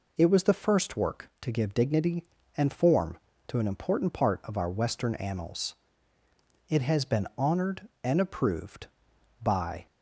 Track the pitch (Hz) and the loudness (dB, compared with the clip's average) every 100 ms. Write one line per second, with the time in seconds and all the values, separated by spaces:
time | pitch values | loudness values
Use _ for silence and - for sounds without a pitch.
0 | _ - 170 190 196 196 - 202 - - | _ 2 4 6 4 0 2 2 0 -2
1 | 87 - - _ - 113 104 110 127 156 | -2 -4 -20 _ -4 -2 -2 0 2 2
2 | 170 170 _ _ _ - 143 - 175 131 | 0 -4 _ _ _ -2 -2 4 4 4
3 | 85 85 _ _ - 120 104 98 - 220 | 2 -8 _ _ -6 -2 -2 -4 -2 -2
4 | 190 - 123 92 - 104 90 95 113 - | -2 2 0 0 -4 -4 -4 -2 -4 -2
5 | 120 - 98 95 80 - - - _ _ | -4 -4 -6 -6 -8 -10 -10 -12 _ _
6 | _ _ _ _ _ _ _ 151 127 156 | _ _ _ _ _ _ _ -2 0 -2
7 | 131 107 98 - 139 180 185 185 196 _ | 0 -2 -2 -2 -2 0 -2 -6 -14 _
8 | 123 151 190 - 117 82 92 - - _ | -2 0 0 0 0 0 -8 -16 -20 _
9 | _ _ _ _ 110 95 85 80 - _ | _ _ _ _ 0 0 -2 -8 -14 _